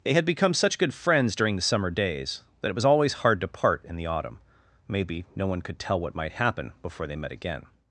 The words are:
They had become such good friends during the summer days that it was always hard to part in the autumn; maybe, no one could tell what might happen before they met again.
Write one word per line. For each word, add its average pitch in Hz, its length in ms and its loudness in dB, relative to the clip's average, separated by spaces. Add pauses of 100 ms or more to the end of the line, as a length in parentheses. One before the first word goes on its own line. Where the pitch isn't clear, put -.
They 135 100 2
had 165 120 4
become 180 280 2
such - 260 0
good 165 140 0
friends 139 420 2
during 107 200 2
the 92 60 -4
summer 98 300 0
days 85 520 -2 (180)
that - 80 -2
it 95 60 -4
was 113 100 -2
always 147 280 6
hard 110 280 2
to 95 60 -2
part - 380 0
in 85 100 -10
the 82 120 -6
autumn; 78 320 -4 (480)
maybe, 92 380 -2 (100)
no 98 100 -2
one 92 160 -2
could 87 160 -10
tell 95 220 -2
what 87 160 -6
might 80 180 -4
happen 78 480 -2
before 85 240 -8
they 73 100 -8
met 73 160 -6
again. 67 320 -8 (280)